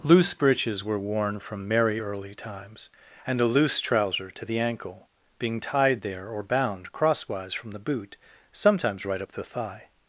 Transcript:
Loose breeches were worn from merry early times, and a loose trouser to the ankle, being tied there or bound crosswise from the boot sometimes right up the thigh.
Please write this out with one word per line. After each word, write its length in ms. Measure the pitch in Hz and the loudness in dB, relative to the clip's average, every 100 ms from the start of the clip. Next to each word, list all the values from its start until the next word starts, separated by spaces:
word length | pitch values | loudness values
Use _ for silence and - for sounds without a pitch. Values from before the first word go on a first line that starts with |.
Loose 300 | 147 180 175 | 8 8 8
breeches 500 | - 139 127 117 98 | 4 4 4 0 -4
were 140 | 101 104 | -4 -4
worn 400 | 101 107 104 104 | -2 0 -2 -4
from 300 | - 101 98 | -10 -10 0
merry 340 | 113 113 110 | 2 2 0
early 340 | 104 101 98 | -6 -8 -10
times, 560 | 104 117 98 101 110 - _ - - | -12 -12 -12 -14 -16 -16 _ -20 -12
and 160 | - 127 | -4 2
a 60 | 120 | 4
loose 340 | 127 151 - | 4 4 2
trouser 480 | - 113 101 90 95 | 2 2 2 -2 -6
to 160 | - | -10
the 140 | 101 113 | -4 -2
ankle, 500 | 117 117 90 95 _ _ _ _ | -2 -2 -10 -14 _ _ _ _
being 200 | 117 113 | -4 -4
tied 440 | - 139 135 120 | -2 2 4 2
there 260 | 101 92 98 | -4 -8 -8
or 140 | 107 | -8
bound 500 | 101 127 123 95 92 | 0 0 0 -4 -10
crosswise 640 | - 156 147 - 98 95 | 0 2 2 -2 -6 -6
from 160 | - 117 | -8 -8
the 80 | 101 | -8
boot 360 | 107 131 101 - - - _ | -4 -4 -6 -18 -20 -20 _
sometimes 540 | - 208 202 113 98 98 | 2 2 4 0 -2 -4
right 160 | 95 | -4
up 100 | 98 | -6
the 140 | - | -8
thigh. 420 | - 120 107 98 - _ | -8 -8 -8 -10 -20 _